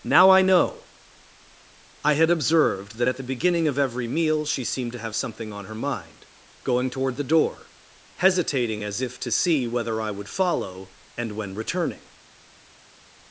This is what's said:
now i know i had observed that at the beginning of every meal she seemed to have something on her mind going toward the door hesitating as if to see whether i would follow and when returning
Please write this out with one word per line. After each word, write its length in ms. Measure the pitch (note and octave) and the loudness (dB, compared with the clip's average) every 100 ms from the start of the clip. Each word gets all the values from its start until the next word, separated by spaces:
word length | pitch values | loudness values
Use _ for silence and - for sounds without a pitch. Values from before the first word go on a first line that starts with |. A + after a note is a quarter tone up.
now 280 | A#2+ D3 F#3+ | 4 6 8
i 100 | F#3+ | 8
know 440 | F#3+ F#3 A2+ - - - - - - - - - - - - - | 6 4 2 -2 -20 -20 -20 -20 -20 -20 -20 -20 -20 -20 -20 -2
i 100 | D3 | 0
had 180 | D3 D#3+ | 2 4
observed 680 | E3+ B2+ E3 C3 F#2+ G2+ A2 | 2 2 4 4 0 -8 -2
that 120 | B2 | 0
at 100 | B2 | 0
the 60 | |
beginning 440 | B2+ B2+ F3 E3+ D#3+ | -6 0 0 2 0
of 100 | C3 | 0
every 300 | C3+ A#2+ A#2 | -2 -2 -2
meal 380 | D3+ D#3 D#3 D3+ | 0 0 0 -2
she 180 | - | -4
seemed 300 | A#2+ - A#2+ | -4 -4 -6
to 60 | A2+ | -6
have 160 | A2 | -6
something 380 | - - - A2 | -6 -6 -6 -8
on 140 | G#2 G2 | -8 -8
her 80 | |
mind 540 | A2 C#3 A2 - - - - - - | -6 -4 -6 -8 -20 -20 -20 -20 -8
going 300 | - B2 B2+ | -2 0 0
toward 240 | C3+ C3 B2 | -2 -4 -2
the 80 | |
door 480 | C3 D#3+ A#2+ D#2 - - - - - - | 2 2 2 -2 -18 -20 -20 -20 -20 0
hesitating 680 | F#3 F#3 - C#3 A#2 G#2+ | 2 2 -2 -2 -2 -2
as 180 | G#2 G2 | -4 -4
if 160 | B2 - | -6 -6
to 120 | A#2+ | -6
see 340 | - F3+ D#3 A#2+ | -2 0 0 0
whether 340 | A#2+ A2+ A2 | -2 -2 -2
i 120 | G#2+ | -4
would 160 | G2+ G2+ | -6 -8
follow 640 | - F#3 D3 G2+ F#2 G2 - - - | -2 0 0 -4 -8 -14 -18 -16 -8
and 160 | A#2 | -6
when 240 | G#2 G2+ F#2+ | -4 -6 -6
returning 520 | A2 F3+ D#3 G#2 - - - - - - - - - - - - - | -4 -2 -4 -6 -16 -20 -20 -20 -20 -20 -20 -20 -20 -20 -20 -20 -20